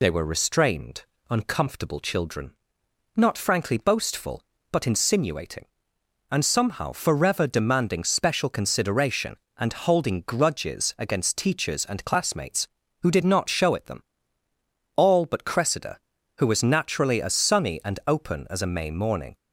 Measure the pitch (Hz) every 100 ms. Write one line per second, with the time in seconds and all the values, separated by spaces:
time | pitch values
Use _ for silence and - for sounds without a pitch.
0 | 92 82 78 80 - - 147 78 60 -
1 | - _ _ 117 - - 139 - - 73
2 | - 95 82 76 67 _ _ _ _ _
3 | _ - 226 - - 180 - 117 - 220
4 | - - - 64 _ _ _ 131 - 110
5 | - 208 110 73 85 - - _ _ _
6 | _ _ _ 139 - - 247 170 67 -
7 | - 147 185 196 147 117 110 131 113 85
8 | 87 - 170 - 139 - 101 - 101 107
9 | 139 - - 101 _ - 117 - - 170
10 | 123 92 - 120 156 143 80 - - -
11 | 120 98 - - 98 90 - 76 - 98
12 | - 180 - - 67 - - _ _ _
13 | 175 180 175 190 - - 180 101 - 62
14 | _ _ _ _ _ _ _ _ _ -
15 | 185 180 165 - - - 156 - - -
16 | _ _ _ - 120 110 120 156 - -
17 | 139 117 95 - - 208 127 78 101 98
18 | - 151 - 78 62 90 92 87 78 80
19 | 110 98 65 - _